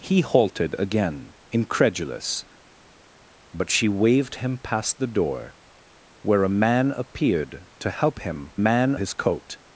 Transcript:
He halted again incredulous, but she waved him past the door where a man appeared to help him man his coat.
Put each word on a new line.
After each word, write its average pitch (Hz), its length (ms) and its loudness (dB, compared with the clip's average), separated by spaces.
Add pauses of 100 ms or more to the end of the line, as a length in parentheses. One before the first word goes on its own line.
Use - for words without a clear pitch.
He 185 200 2
halted 101 580 2
again 92 560 -2 (160)
incredulous, 90 960 -2 (1040)
but 85 160 -6
she - 180 0
waved 117 540 2
him 127 160 -4
past - 400 -4
the 131 80 -2
door 78 500 -4 (680)
where 101 200 4
a 98 140 2
man 123 360 2
appeared 87 760 -2 (100)
to - 140 -4
help - 300 -2
him 78 280 -8 (120)
man 120 360 2
his 95 160 -4
coat. - 460 -4 (180)